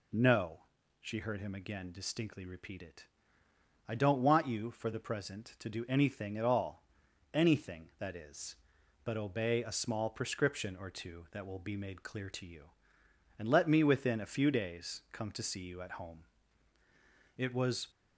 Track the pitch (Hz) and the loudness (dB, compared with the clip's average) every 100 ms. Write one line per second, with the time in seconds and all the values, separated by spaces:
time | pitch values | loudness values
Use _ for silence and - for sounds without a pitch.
0 | _ 104 127 117 87 80 _ _ _ _ | _ 4 8 6 4 -8 _ _ _ _
1 | - 110 - 104 101 98 95 101 92 90 | -8 -6 -4 -6 -6 -8 -8 -8 -8 -8
2 | - - 107 - 92 90 - 92 85 - | -8 -6 -6 -8 -12 -12 -12 -12 -14 -18
3 | - _ _ _ _ _ _ _ - 113 | -20 _ _ _ _ _ _ _ -8 4
4 | 143 139 131 156 160 110 113 - 117 110 | 4 6 8 6 6 -2 -4 -4 -4 -4
5 | - 107 95 98 117 - 117 107 120 131 | -4 -6 -4 -10 -12 -10 -6 -6 0 4
6 | 143 - 104 107 117 123 82 - _ _ | 4 2 -6 0 4 4 2 -8 _ _
7 | _ _ _ 147 170 143 - 82 80 _ | _ _ _ 4 6 4 0 -14 -16 _
8 | 98 87 73 - - - _ _ _ _ | -8 -8 -14 -12 -14 -14 _ _ _ _
9 | - 110 104 101 117 117 113 - - 110 | -4 -4 -4 0 2 2 0 -4 -2 0
10 | 110 - 123 - 143 - 104 90 95 - | -2 -2 -6 2 2 2 -8 -6 -10 -10
11 | 92 85 82 107 95 95 90 101 98 90 | -12 -12 -12 -10 -8 -8 -6 -6 -6 -10
12 | - 107 98 - 90 80 71 _ _ _ | -10 -10 -10 -12 -14 -16 -20 _ _ _
13 | _ _ _ - 110 156 165 156 151 131 | _ _ _ -6 4 4 6 6 6 4
14 | 127 113 101 - 143 127 92 85 80 - | 4 0 -4 2 2 2 -2 -8 -10 -12
15 | _ - 104 - 110 98 90 90 90 - | _ -8 -8 -6 -6 -6 -8 -10 -10 -10
16 | 87 80 82 _ _ _ _ _ _ _ | -12 -14 -20 _ _ _ _ _ _ _
17 | _ _ _ - 127 123 127 117 - _ | _ _ _ -6 -2 0 0 0 -6 _
18 | _ | _